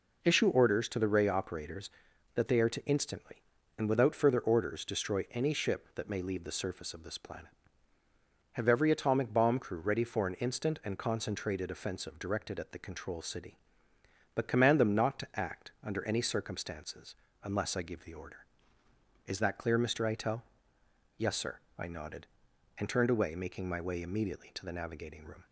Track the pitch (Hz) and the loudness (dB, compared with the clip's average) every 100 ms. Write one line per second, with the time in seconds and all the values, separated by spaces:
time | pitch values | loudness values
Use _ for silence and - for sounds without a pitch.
0 | _ _ 170 - 214 127 120 104 113 113 | _ _ 2 6 6 6 6 4 0 0
1 | 107 107 101 95 - 80 76 87 - - | 4 6 4 2 -2 -8 -8 -10 -10 -16
2 | _ _ _ - 113 120 113 - - 143 | _ _ _ -2 2 4 4 0 0 0
3 | - 87 - - _ _ _ - 110 110 | 0 -10 -12 -20 _ _ _ -4 2 6
4 | 139 - 143 123 - 113 87 - - 101 | 4 6 2 4 4 2 2 -8 -6 -6
5 | - 98 - 120 139 147 - - _ - | -2 -2 -2 -2 -2 0 0 -2 _ -8
6 | - 98 92 92 85 - 95 - - 82 | -4 -4 -2 -4 -6 -4 -4 -6 -12 -12
7 | 80 - - - 82 _ _ _ _ _ | -14 -14 -14 -16 -16 _ _ _ _ _
8 | _ _ _ _ _ - 117 120 156 151 | _ _ _ _ _ 0 4 6 6 4
9 | 139 131 120 107 117 127 - 85 92 107 | 4 2 2 4 4 2 -2 -4 0 0
10 | 117 117 95 92 123 123 160 156 104 95 | 0 0 0 0 -4 -2 -2 -2 -6 -4
11 | 120 110 110 101 107 95 92 - 104 92 | -2 -2 -2 -4 -2 -2 -4 -4 -6 -6
12 | - 80 92 104 - 92 78 - - 87 | -10 -10 -4 -4 -4 -8 -8 -12 -10 -10
13 | - 82 - 90 - - _ _ _ _ | -6 -8 -8 -10 -12 -20 _ _ _ _
14 | _ _ _ - - 127 131 151 110 104 | _ _ _ -6 0 6 6 8 6 4
15 | 127 - - - 92 - - _ 110 95 | 2 -2 -8 -6 -6 -8 -16 _ -6 -6
16 | 104 110 120 110 - 92 - 78 - - | -2 -2 0 -4 -4 -8 -8 -10 -12 -16
17 | - - _ _ 104 101 87 92 85 82 | -18 -20 _ _ -4 -2 -2 -4 -6 -10
18 | 82 80 71 - - _ _ _ _ _ | -12 -14 -14 -18 -20 _ _ _ _ _
19 | _ _ - 98 107 - 120 117 120 - | _ _ -8 0 0 0 2 2 2 0
20 | 113 110 113 113 - _ _ _ _ _ | -2 0 -4 -4 -8 _ _ _ _ _
21 | _ _ 107 - - - _ - 92 82 | _ _ -2 0 -6 -8 _ -10 -8 -8
22 | 78 76 - _ _ _ _ - 101 127 | -10 -12 -16 _ _ _ _ -6 -2 2
23 | 120 117 87 85 90 - 92 87 87 87 | 4 4 2 0 -6 -6 -4 -4 -4 -4
24 | 85 104 104 76 - - 90 87 82 78 | -4 -2 -2 -6 -12 -10 -8 -6 -8 -10
25 | 80 78 80 82 - | -12 -14 -16 -18 -20